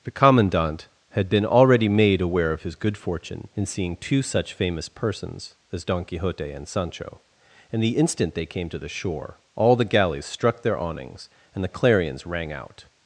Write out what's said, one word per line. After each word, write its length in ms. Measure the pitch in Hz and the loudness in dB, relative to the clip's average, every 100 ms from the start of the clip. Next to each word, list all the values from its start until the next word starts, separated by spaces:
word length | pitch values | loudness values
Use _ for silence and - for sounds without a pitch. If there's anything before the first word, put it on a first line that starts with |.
The 80 | - | -12
commandant 760 | - 139 131 101 87 80 80 - _ _ | 4 6 6 4 2 0 -4 -14 _ _
had 180 | - 92 | -4 0
been 160 | 104 | 0
already 440 | 104 120 131 123 110 | 4 6 8 6 4
made 320 | 104 104 95 | 4 4 4
aware 300 | 87 90 80 | 2 0 0
of 120 | 80 | -2
his 120 | 90 | -6
good 220 | 76 107 101 | -4 -4 -4
fortune 520 | - 85 - 85 - | -6 -8 -8 -14 -10
in 100 | - | -6
seeing 320 | 98 - 90 87 | -6 -4 -6 -6
two 240 | - 139 | -2 -2
such 320 | 131 98 - | 0 -4 -4
famous 360 | - 92 82 - | -4 -4 -4 -8
persons 680 | - 113 - 85 85 - _ _ | -6 -6 -4 -10 -12 -16 _ _
as 120 | 90 | -10
Don 220 | - 90 | -4 -4
Quixote 460 | - 85 90 80 73 | -4 -4 -4 -4 -8
and 160 | 71 76 | -10 -6
Sancho, 540 | 104 85 - - - _ _ _ _ _ | -6 -6 -8 -14 -16 _ _ _ _ _
and 120 | 113 | -2
the 140 | 113 120 | 0 0
instant 360 | 160 - 90 | -2 0 -4
they 120 | 85 | -4
came 240 | 82 95 85 | -8 -8 -8
to 100 | 80 | -8
the 100 | 73 | -10
shore 500 | - 98 76 65 - _ | -8 -6 -8 -10 -18 _
all 200 | - 113 | 0 4
the 100 | 120 | 4
galleys 400 | 113 107 92 71 | 4 4 2 0
struck 360 | - - 120 - | -10 0 0 0
their 160 | 117 90 | -2 -2
awnings 520 | 85 76 65 - - _ _ | -4 -8 -12 -18 -20 _ _
and 100 | 98 | -8
the 40 | 92 | -6
clarions 580 | - 127 104 80 67 | 2 4 4 2 -6
rang 260 | 85 85 80 | -8 -8 -6
out. 340 | 71 - - - _ | -10 -12 -20 -20 _